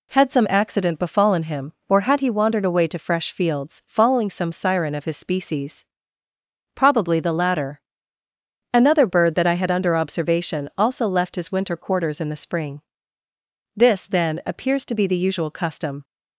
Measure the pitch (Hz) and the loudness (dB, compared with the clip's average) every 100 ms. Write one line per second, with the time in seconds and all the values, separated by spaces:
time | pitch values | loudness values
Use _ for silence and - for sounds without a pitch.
0 | _ 269 269 254 214 196 214 - 180 160 | _ 2 4 2 2 2 0 0 -2 -2
1 | 175 - 208 180 160 147 135 _ _ 196 | -2 2 2 2 -2 -6 -8 _ _ 0
2 | 196 277 269 208 214 220 190 175 170 180 | 2 0 0 0 0 0 0 2 0 -2
3 | - 170 - - 170 147 143 - _ - | -2 -2 -2 -2 -2 -2 -6 -12 _ 2
4 | 233 262 208 - 170 - 185 185 156 147 | 4 2 0 -2 -4 -2 -2 0 -2 -4
5 | 160 151 - 185 - 147 139 - - _ | -6 -8 -4 -4 -2 -6 -6 -10 -14 _
6 | _ _ _ _ _ _ _ - 269 254 | _ _ _ _ _ _ _ 0 2 2
7 | 170 165 165 165 180 175 139 147 _ _ | 2 0 0 0 0 0 -4 -10 _ _
8 | _ _ _ _ _ _ _ 240 254 311 | _ _ _ _ _ _ _ 2 4 4
9 | 214 180 170 165 170 175 185 180 185 165 | 4 4 2 2 0 0 0 0 0 0
10 | 160 - 156 170 - 151 139 - 226 254 | -2 -4 0 0 0 -6 -6 -2 -2 0
11 | 220 180 180 - 170 190 196 170 - 185 | 0 0 -2 -6 -4 -4 -4 -6 -2 -2
12 | 165 147 151 151 - 170 151 147 _ _ | -2 -4 -6 -6 -4 -4 -4 -10 _ _
13 | _ _ _ _ _ _ _ - 247 196 | _ _ _ _ _ _ _ 4 4 4
14 | - 180 165 156 - - 262 269 - 208 | 0 0 0 -2 -6 -6 -2 -2 -2 -2
15 | 190 180 185 185 156 - 170 - 151 139 | 0 2 0 0 -6 -4 -4 -4 -6 -8
16 | - _ _ | -14 _ _